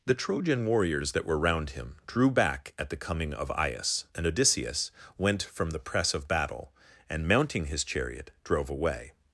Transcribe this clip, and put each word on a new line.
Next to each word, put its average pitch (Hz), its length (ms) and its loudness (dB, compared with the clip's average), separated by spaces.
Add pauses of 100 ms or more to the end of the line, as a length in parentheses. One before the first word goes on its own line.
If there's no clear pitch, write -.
The 131 80 6
Trojan 160 500 0
warriors 85 460 2
that - 160 -2
were 80 120 2
round 80 320 2
him 62 260 -10 (100)
drew 127 240 4
back 98 480 0
at - 100 -4
the - 80 -6
coming 80 380 -4
of 71 160 -6
Aias - 640 -2
and 82 120 -2
Odysseus - 640 0 (280)
went 98 240 2
from - 280 -4
the 80 140 -6
press - 300 0
of 73 120 -4
battle, - 460 -2 (380)
and 80 180 -2
mounting 107 380 4
his 71 180 -4
chariot 62 460 -6 (120)
drove 73 280 0
away.' 73 420 -2 (220)